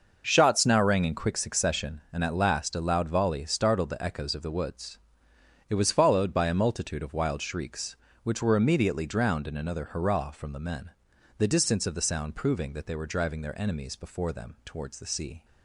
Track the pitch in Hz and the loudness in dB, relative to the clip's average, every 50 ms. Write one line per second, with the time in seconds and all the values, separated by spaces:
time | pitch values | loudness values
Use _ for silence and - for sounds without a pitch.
0 | _ _ _ _ - - - - 156 135 117 - - 127 117 110 101 101 101 95 | _ _ _ _ -4 2 6 6 6 6 6 4 4 6 6 6 6 6 4 4
1 | 90 82 76 - - 110 - - - 82 - - - 87 80 - - 73 80 76 | 2 0 -2 0 -2 -2 -2 -2 -8 -4 -2 0 0 0 0 0 -4 -6 -10 -12
2 | _ _ - 85 85 82 80 90 98 98 87 73 - - - 85 82 87 85 87 | _ _ -4 -2 -2 0 0 2 2 2 2 0 -2 -4 -6 -2 0 2 2 0
3 | 87 78 80 92 101 92 80 69 76 - - - 110 110 113 92 85 73 76 - | 0 2 2 2 2 2 0 -2 -4 -6 -2 0 2 2 2 2 0 -4 -4 -6
4 | - 87 - - 73 71 - 73 - 80 78 90 85 71 - - - - - _ | -6 -6 -6 -6 -6 -6 -6 -6 -6 -4 -2 -2 -4 -4 -6 -12 -16 -16 -16 _
5 | _ _ _ _ _ _ _ _ _ _ _ _ _ _ 110 98 104 - - - | _ _ _ _ _ _ _ _ _ _ _ _ _ _ 2 2 2 4 4 6
6 | 160 160 110 95 98 95 - 87 85 85 85 92 107 120 - - 90 - 80 73 | 6 6 6 4 2 2 2 2 2 4 2 2 2 2 0 -2 -8 -6 -6 -8
7 | 73 73 - 78 80 78 73 71 - - - 90 69 67 - - - - - _ | -8 -6 -2 -2 -2 0 -2 -4 -6 -6 -6 -6 -6 -6 -8 -10 -10 -10 -12 _
8 | _ _ _ _ _ 110 113 - 117 113 110 104 107 139 170 156 107 95 71 73 | _ _ _ _ _ -6 -4 0 2 4 4 6 6 4 4 4 4 2 2 0
9 | 80 73 - 107 120 113 85 76 71 73 73 73 78 85 87 82 73 - - 85 | -4 -2 0 0 2 2 2 0 -2 -4 -6 -4 -4 -4 -4 -4 -6 -6 -4 -2
10 | 85 98 101 82 69 73 73 - - 76 71 69 78 85 85 67 - 87 _ _ | 0 2 0 0 -2 -4 -10 -10 -10 -10 -8 -6 -6 -6 -6 -6 -8 -14 _ _
11 | _ _ _ _ _ _ _ - 107 104 139 170 - - 117 92 - 98 76 85 | _ _ _ _ _ _ _ 0 0 2 4 2 2 2 0 0 0 -2 -4 -2
12 | - - 85 78 76 76 - - - 135 143 90 78 69 71 76 - - 82 76 | -2 -2 -2 -2 -4 -6 -8 -2 -2 -2 0 0 -4 -6 -6 -8 -6 -6 -6 -6
13 | 80 78 - 90 85 82 78 80 76 73 - - 104 104 85 73 67 64 - _ | -6 -4 -2 -2 -2 0 -2 -6 -8 -8 -6 -2 -2 -2 -2 -2 -6 -10 -12 _
14 | - - - - 90 82 69 60 58 57 - _ _ - - 82 73 65 - - | -14 -10 -6 -4 -4 -4 -4 -6 -10 -14 -16 _ _ -12 -10 -8 -8 -8 -10 -14
15 | - - - - 80 62 - 80 _ _ _ _ | -8 -8 -6 -6 -6 -8 -10 -14 _ _ _ _